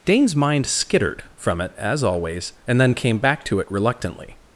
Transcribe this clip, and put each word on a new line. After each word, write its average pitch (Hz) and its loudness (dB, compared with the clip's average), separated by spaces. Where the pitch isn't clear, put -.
Dane's 214 4
mind 143 2
skittered - -2
from 87 -2
it, 90 -6
as 131 -2
always, 87 -2
and 123 2
then 127 4
came 113 0
back 139 0
to 98 0
it 90 -4
reluctantly. 101 -4